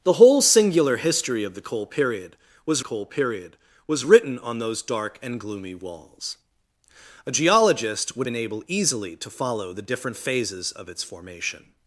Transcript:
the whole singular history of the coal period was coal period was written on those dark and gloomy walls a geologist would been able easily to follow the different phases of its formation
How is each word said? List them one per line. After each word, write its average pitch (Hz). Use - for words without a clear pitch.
the 180
whole 254
singular 165
history 123
of 98
the 98
coal 107
period 113
was 156
coal 107
period 107
was 143
written 147
on 117
those 113
dark 107
and 120
gloomy 101
walls 87
a 135
geologist 151
would 127
been 120
able 110
easily 135
to -
follow 110
the 101
different 120
phases 101
of 95
its 90
formation 87